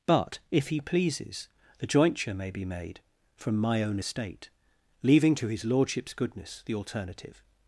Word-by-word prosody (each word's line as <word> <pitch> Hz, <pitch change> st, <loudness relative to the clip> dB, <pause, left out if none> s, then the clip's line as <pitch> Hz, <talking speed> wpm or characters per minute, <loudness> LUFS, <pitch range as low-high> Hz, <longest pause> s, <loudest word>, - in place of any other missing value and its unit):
'But, -, -, +3 dB
if 155 Hz, -4 st, +2 dB
he 155 Hz, -2 st, -1 dB
pleases, 175 Hz, -1 st, -1 dB, 0.3 s
the -, -, -6 dB
jointure 145 Hz, -7 st, +4 dB
may 95 Hz, 0 st, -7 dB
be 100 Hz, 0 st, -7 dB
made 85 Hz, -2 st, -9 dB, 0.4 s
from 110 Hz, -, -2 dB
my 110 Hz, 0 st, +2 dB
own 105 Hz, -2 st, -2 dB
estate; 95 Hz, -, -6 dB, 0.5 s
leaving 155 Hz, +4 st, +7 dB
to 130 Hz, -5 st, -3 dB
his 110 Hz, +1 st, -5 dB
Lordship's 130 Hz, +3 st, +1 dB
goodness -, -, -7 dB
the 115 Hz, -, -3 dB
alternative.' 100 Hz, -2 st, -9 dB
115 Hz, 155 wpm, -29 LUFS, 100-145 Hz, 0.5 s, leaving